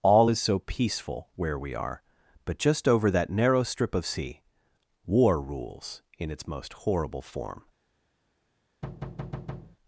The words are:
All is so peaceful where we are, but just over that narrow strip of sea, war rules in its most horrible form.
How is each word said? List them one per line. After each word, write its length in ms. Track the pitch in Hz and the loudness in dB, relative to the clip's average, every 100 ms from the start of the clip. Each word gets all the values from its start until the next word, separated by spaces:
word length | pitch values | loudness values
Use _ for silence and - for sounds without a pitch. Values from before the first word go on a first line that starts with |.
All 280 | 98 107 117 | 8 6 6
is 120 | 113 | 4
so 200 | - 98 | 0 0
peaceful 680 | - - 117 - - 62 - | -2 -2 -2 -2 -8 -10 -10
where 240 | - 82 71 | -6 -4 -4
we 160 | 69 | -6
are, 300 | 60 - - _ _ _ _ | -6 -6 -10 _ _ _ _
but 120 | - 87 | -8 0
just 300 | 147 151 - | 2 2 4
over 240 | 117 104 | 4 4
that 200 | 90 85 | 2 0
narrow 340 | 101 123 131 | 2 4 2
strip 320 | 123 - 120 92 | 0 -2 -2 -2
of 100 | - | -4
sea, 360 | - 65 - _ _ _ _ _ _ - | -6 -8 -10 _ _ _ _ _ _ 0
war 340 | 107 117 80 | 4 6 4
rules 600 | 69 71 58 - - - _ _ | -2 -8 -10 -12 -16 -18 _ _
in 100 | 80 | -8
its 160 | 76 - | -8 -8
most 260 | 71 - | -10 -10
horrible 500 | - - 92 73 67 | -6 -2 0 -2 -6
form. 420 | - 69 52 - _ _ _ _ _ _ _ _ _ _ _ _ - - - - - - - - - _ | -10 -10 -10 -12 _ _ _ _ _ _ _ _ _ _ _ _ -14 -10 -10 -10 -10 -10 -10 -14 -16 _